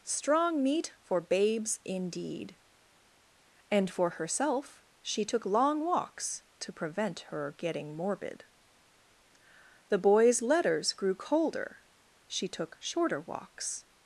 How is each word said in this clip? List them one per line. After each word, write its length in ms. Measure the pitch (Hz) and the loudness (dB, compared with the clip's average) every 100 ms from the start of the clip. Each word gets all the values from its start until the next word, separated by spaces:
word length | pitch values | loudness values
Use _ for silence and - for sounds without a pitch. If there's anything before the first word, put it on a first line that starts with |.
Strong 600 | - - - 311 339 311 | -4 -4 2 2 4 2
meat 300 | 269 311 330 - | 2 0 -2 -12
for 200 | - 180 | -2 -2
babes 580 | 165 185 208 226 220 - | 2 4 4 2 -2 -4
indeed! 720 | - 190 185 175 165 - 196 180 _ _ _ _ _ _ _ _ _ _ _ | -4 -4 -4 -6 -8 -8 -10 -16 _ _ _ _ _ _ _ _ _ _ _
And 200 | 208 190 | 0 2
for 220 | - 175 | 0 0
herself, 720 | - 165 - 285 254 - - _ _ | 0 -4 0 0 0 -4 -20 _ _
she 220 | - - | -6 -4
took 220 | 208 233 | 0 -2
long 400 | 208 214 269 302 | 2 4 4 2
walks 580 | 330 359 - - - - _ _ | 0 0 -2 -8 -8 -8 _ _
to 140 | - | -14
prevent 480 | - 165 175 214 170 - | -8 -6 -2 -4 -4 -8
her 220 | 156 143 - | -6 -6 -6
getting 380 | 165 147 147 | -6 -4 -8
morbid. 500 | 156 190 185 - - - _ _ _ _ _ _ _ _ _ - - - - _ | -4 -4 -4 -6 -10 -18 _ _ _ _ _ _ _ _ _ -20 -20 -20 -20 _
The 80 | 202 | 4
boy's 440 | 196 214 233 240 | 6 8 8 6
letters 520 | 233 320 196 156 - | 4 2 4 0 -2
grew 220 | - 196 | -2 -2
colder. 600 | 190 - 320 311 - - - _ _ _ _ _ | -2 0 2 2 -2 -8 -12 _ _ _ _ _
She 200 | - 185 | -6 -6
took 300 | - 165 - | -6 -8 -8
shorter 400 | - 339 330 151 | -6 -2 0 -2
walks. 680 | - - - - - - - _ | -6 -10 -10 -10 -8 -8 -12 _